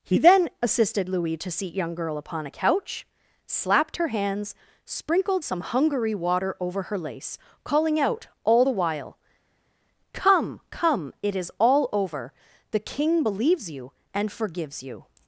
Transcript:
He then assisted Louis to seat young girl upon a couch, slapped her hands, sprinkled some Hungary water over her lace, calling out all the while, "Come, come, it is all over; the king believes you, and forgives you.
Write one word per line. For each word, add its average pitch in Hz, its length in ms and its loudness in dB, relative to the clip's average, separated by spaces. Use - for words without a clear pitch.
He 277 160 2
then 349 300 8
assisted 214 460 0
Louis 170 300 -2
to 175 140 -8
seat 180 220 -8
young 170 220 -4
girl 160 220 -4
upon 156 280 -6
a 139 60 -10
couch, - 560 0
slapped - 520 0
her 330 120 0
hands, 202 460 -4
sprinkled 370 600 -2
some 175 180 -6
Hungary 247 540 0
water 180 440 0
over 180 240 -4
her 202 160 -4
lace, 135 380 -10
calling 311 360 2
out 226 280 0
all 233 220 6
the 269 80 4
while, 160 460 -2
"Come, 254 580 0
come, 220 420 -2
it 202 140 -2
is 180 220 -4
all 269 340 4
over; 160 400 -2
the 208 80 0
king 311 440 0
believes 226 480 0
you, 135 220 -10
and 202 180 -2
forgives 160 520 -6
you. 120 220 -10